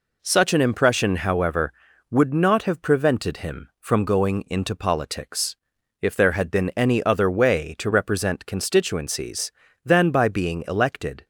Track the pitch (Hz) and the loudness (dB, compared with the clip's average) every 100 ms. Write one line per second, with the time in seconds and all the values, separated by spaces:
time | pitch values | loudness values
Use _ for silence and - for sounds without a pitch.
0 | _ _ - 190 185 165 127 113 127 123 | _ _ 0 2 2 2 2 4 2 4
1 | 107 90 92 90 87 80 78 _ _ _ | 0 0 0 0 0 0 -2 _ _ _
2 | _ 123 143 151 180 214 - 165 - 143 | _ 2 2 2 2 2 0 -4 0 2
3 | 151 120 95 76 85 67 67 _ - 113 | 2 0 -4 -6 -10 -10 -16 _ -2 0
4 | 101 98 98 98 - 92 95 98 98 80 | 2 2 2 -2 -2 -4 -4 -2 -2 -2
5 | 71 - - - - - _ _ _ _ | -4 -10 -10 -8 -8 -8 _ _ _ _
6 | 95 - 95 87 85 98 90 - 123 120 | -4 2 2 2 -2 0 -2 0 0 2
7 | - 104 95 92 127 90 76 - 104 107 | 0 2 0 2 2 0 -4 -8 0 0
8 | - 101 101 87 - 95 - 190 - 87 | 0 -2 -2 -4 -6 -8 0 0 0 -6
9 | 71 - 62 55 - _ _ _ 127 175 | -6 -8 -8 -8 -10 _ _ _ 2 4
10 | 175 135 113 101 87 85 - 95 131 - | 4 2 2 0 -2 -4 -4 0 0 -2
11 | 73 65 | -10 -8